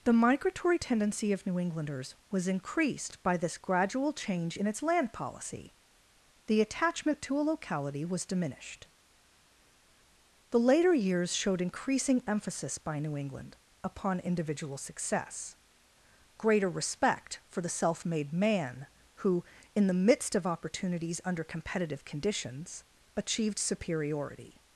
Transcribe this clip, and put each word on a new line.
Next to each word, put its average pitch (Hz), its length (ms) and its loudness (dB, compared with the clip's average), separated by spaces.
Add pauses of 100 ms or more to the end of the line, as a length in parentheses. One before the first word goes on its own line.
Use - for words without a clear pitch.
The 233 100 6
migratory 277 640 4
tendency 208 560 0
of 185 120 -4
New 180 140 0
Englanders 151 560 -4 (160)
was 185 160 0
increased - 760 -2
by 180 140 2
this 170 220 -2
gradual 202 560 0
change 170 420 -4
in 196 140 -2
its 214 160 -4
land 320 280 2
policy; - 640 -10 (720)
the 214 160 4
attachment 302 640 0
to 277 160 0
a 294 80 2
locality 147 580 -2
was 175 180 -4
diminished. - 600 -4 (1700)
The 240 80 6
later 311 340 8
years 185 400 2
showed 185 280 0
increasing 254 680 0
emphasis 208 500 -4
by 151 220 -6
New 151 180 -4
England 139 400 -10 (260)
upon 185 360 -2
individual 156 580 -4
success, - 800 -6 (840)
greater 214 320 4
respect - 680 -2 (100)
for - 120 -4
the 170 160 -4
self 165 280 0
made 151 260 0
man 165 540 0 (360)
who, 180 220 2 (320)
in 208 120 6
the 180 120 2
midst 220 360 4
of 185 100 2
opportunities 170 800 -4
under 170 180 -2
competitive 160 640 -4
conditions, 147 760 -6 (320)
achieved 214 420 -2
superiority. 151 1000 -4 (160)